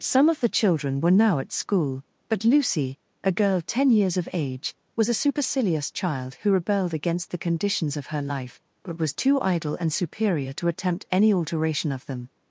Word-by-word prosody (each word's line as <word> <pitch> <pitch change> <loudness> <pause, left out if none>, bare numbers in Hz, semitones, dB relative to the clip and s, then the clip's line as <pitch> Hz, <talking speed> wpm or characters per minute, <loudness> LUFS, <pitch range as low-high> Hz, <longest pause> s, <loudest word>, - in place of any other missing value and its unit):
Some 275 +4 +5
of 330 - 0
the 235 - +2
children 150 -11 +1
were 170 +4 +3
now 205 -2 +5
at 135 - -5
school, 140 -9 -1 0.2
but 220 -2 -1
Lucy, 205 - +2 0.3
a 195 - +3
girl 195 -2 +2
ten 260 - +2
years 195 -5 +3
of 180 - -1
age, 135 -6 -3 0.2
was 225 -2 +2
a 240 - +2
supercilious 245 - 0
child 135 -8 -4
who 205 - +2
rebelled 190 -2 +1
against 170 +3 -2
the 175 - -4
conditions 170 -3 -1
of 145 - -6
her 150 -1 -3
life, 135 -3 -6 0.2
but 170 -3 -8
was 160 -4 -1
too 275 +1 +2
idle 170 - -1
and 165 -3 -2
superior 170 -6 -1
to 170 +4 -3
attempt 180 +2 -2
any 205 +4 +5
alteration 160 -4 0
of 135 -1 -7
them. 125 -2 -7
175 Hz, 190 wpm, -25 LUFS, 150-205 Hz, 0.3 s, Some